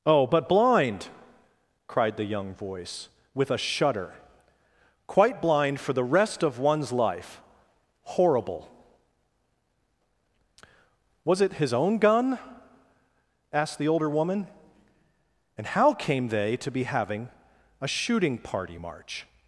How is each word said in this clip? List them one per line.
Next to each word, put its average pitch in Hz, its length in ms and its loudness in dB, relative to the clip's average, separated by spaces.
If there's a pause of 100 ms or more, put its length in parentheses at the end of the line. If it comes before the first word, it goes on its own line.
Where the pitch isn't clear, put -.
"Oh, 147 220 6
but - 220 2
blind!" 180 600 2 (800)
cried 107 280 0
the 107 80 -4
young 98 300 -6
voice, 92 540 -12 (260)
with 135 160 -2
a 156 80 0
shudder. 113 580 -2 (920)
"Quite 202 340 4
blind 147 400 2
for - 120 -4
the 127 120 2
rest 185 380 2
of 139 160 -2
one's 143 340 0
life. 107 500 -2 (600)
Horrible!" 113 680 0 (2500)
"Was 185 160 2
it 190 140 2
his 139 180 -2
own 170 260 0
gun?" 233 400 4 (1120)
asked 151 260 -2
the 147 100 0
older 156 220 0
woman. 175 380 -2 (1080)
"And 107 100 -10
how 262 280 4
came 135 340 -2
they 110 300 0
to - 120 -8
be 127 140 -4
having 113 460 -4 (500)
a 135 80 -6
shooting 180 500 -2
party 87 400 -8
March?" - 520 -14 (180)